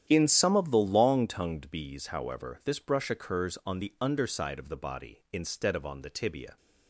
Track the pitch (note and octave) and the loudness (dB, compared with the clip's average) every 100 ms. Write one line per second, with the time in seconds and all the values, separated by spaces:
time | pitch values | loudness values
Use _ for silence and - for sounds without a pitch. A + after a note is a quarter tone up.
0 | _ D#3 D3+ - F3+ G3+ E3+ A#2 G2+ G#2 | _ 6 6 4 6 4 4 4 6 6
1 | B2 C3+ A2+ - F2 D#2+ C#2+ E2 C#2+ C#2 | 6 6 2 -2 -4 -4 -8 -8 -8 -10
2 | - D2+ B1+ B1+ B1 B1+ - C#3+ - C#3 | -8 -6 -6 -8 -10 -8 -6 -6 -2 -2
3 | - A#2 - F#2 F2+ - - F#2 G2 _ | -2 -8 -2 -2 -2 -4 -6 -6 -6 _
4 | C3 D3 A#2+ - D2 C#2+ C#2 D2+ C#2+ C2 | -2 0 -2 -4 -6 -6 -10 -8 -8 -8
5 | A#1+ - _ F#2 E2+ - G#2 E2+ C#2+ C#2 | -12 -18 _ -8 -8 -2 -2 -2 -6 -10
6 | C#2+ - F#2+ C#2+ A#1+ - _ _ | -12 -6 -6 -6 -14 -18 _ _